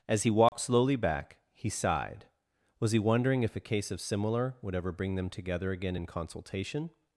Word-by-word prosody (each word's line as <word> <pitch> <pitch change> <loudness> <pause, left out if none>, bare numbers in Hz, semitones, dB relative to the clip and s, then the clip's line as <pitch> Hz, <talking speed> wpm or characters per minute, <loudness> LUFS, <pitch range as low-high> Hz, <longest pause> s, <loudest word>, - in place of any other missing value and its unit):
As 110 -1 +2
he 115 - +5
walked 115 +2 +6
slowly 125 +3 +4
back, 80 - -2
he - - -5
sighed. - - -1 0.5
Was 115 -2 +1
he 115 - +5
wondering 120 +4 +3
if 110 - -1
a - - -5
case 105 -1 -2
of 90 - -5
similar 115 +6 -1
would 95 -3 -5
ever 90 +1 -3
bring 95 +3 -4
them 90 -1 -3
together 95 0 -4
again 90 -1 -4
in 85 -1 -5
consultation? 95 - -6
105 Hz, 195 wpm, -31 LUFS, 95-120 Hz, 0.5 s, walked